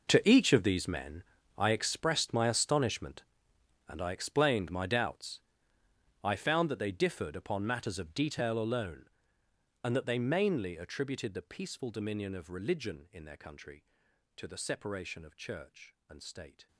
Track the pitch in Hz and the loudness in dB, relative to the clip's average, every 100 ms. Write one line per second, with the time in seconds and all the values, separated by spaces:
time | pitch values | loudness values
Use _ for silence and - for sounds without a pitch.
0 | - 143 196 262 - 123 95 90 - 76 | 8 6 10 8 8 6 6 0 -2 -4
1 | 67 82 - _ _ - 104 110 - - | -6 -12 -14 _ _ 0 2 2 0 0
2 | 160 156 - 117 117 117 - 147 120 - | 0 0 0 2 4 2 2 2 2 -2
3 | 69 - _ _ _ _ _ _ - 78 | -8 -12 _ _ _ _ _ _ -14 -6
4 | 87 92 - - 147 117 82 90 92 120 | -4 -4 -2 2 4 2 0 -4 0 0
5 | 101 - - - _ _ _ _ _ _ | 0 -6 -14 -14 _ _ _ _ _ _
6 | _ _ 98 101 - 160 170 107 104 95 | _ _ -2 0 2 2 2 0 -2 2
7 | 180 - 82 87 - 101 104 123 117 92 | 0 0 -6 -6 -4 -2 0 -2 -2 -6
8 | 80 - 147 - 117 113 110 120 98 71 | -6 -2 -2 0 -2 0 0 -2 -4 -10
9 | - _ _ _ _ _ _ _ 123 127 | -18 _ _ _ _ _ _ _ 0 0
10 | 123 123 123 170 208 156 92 82 87 - | 0 0 2 2 2 2 -2 -6 -10 -4
11 | 135 131 117 95 - - 185 - 127 107 | -4 -4 -4 -6 -10 -10 -10 -6 -6 -4
12 | 104 104 98 95 85 90 110 175 113 76 | -4 -2 -4 -6 -8 -6 -2 -2 -4 -8
13 | - 87 76 73 - 73 - 73 _ _ | -14 -16 -14 -14 -14 -14 -16 -18 _ _
14 | _ _ _ - - 95 - 143 104 98 | _ _ _ -14 -12 -8 -6 -4 -4 -6
15 | 87 - 78 - - 90 67 - - _ | -6 -10 -14 -14 -10 -10 -10 -20 -20 _
16 | _ 73 - - 73 _ - | _ -16 -14 -14 -16 _ -20